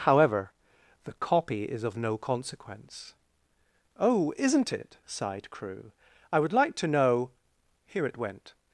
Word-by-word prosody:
However, 135 -10 +5 0.5
the - - -12
copy 155 -12 0
is 115 - -7
of 115 -2 -3
no 110 -1 -2
consequence." 125 +2 -8 0.9
"Oh, 200 -8 +3
isn't 270 -2 +3
it?" - - -8
sighed 100 0 -7
Crewe. 95 +3 -12 0.4
"I 155 - +4
would 160 +7 0
like 275 +3 +4
to 175 - -1
know 125 -4 +3 0.5
here - - -3
it - - -5
went. - - -8
130 Hz, 135 wpm, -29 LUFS, 110-170 Hz, 0.9 s, However